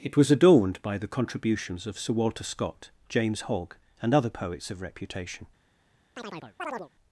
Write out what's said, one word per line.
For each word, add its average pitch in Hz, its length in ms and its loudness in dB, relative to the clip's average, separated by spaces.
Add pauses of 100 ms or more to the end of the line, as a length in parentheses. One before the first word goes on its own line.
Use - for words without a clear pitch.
It - 160 -2
was 143 140 6
adorned 127 500 8
by 101 160 -4
the 98 100 -6
contributions 110 760 -4
of 104 140 -10
Sir - 140 -6
Walter 110 300 -2
Scott, - 460 -8 (180)
James 110 340 0
Hogg, 87 340 -6 (240)
and 117 140 0
other 123 160 2
poets 87 400 -8
of 92 100 -12
reputation. - 640 -12 (1700)